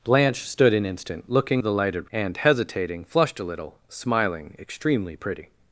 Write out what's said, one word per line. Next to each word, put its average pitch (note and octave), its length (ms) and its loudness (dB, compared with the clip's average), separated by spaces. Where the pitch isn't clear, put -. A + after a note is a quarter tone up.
Blanche C3+ 440 4
stood B2 260 6
an G#2 100 2
instant F2+ 460 -8
looking B2+ 340 2
the G#2+ 100 0
lighted G2 380 -2
and G2 260 -4
hesitating F#2 680 0
flushed - 340 -2
a G#2 40 -6
little, E2 340 -10
smiling, G2 680 -2
extremely G2+ 580 -4
pretty. E2+ 340 -8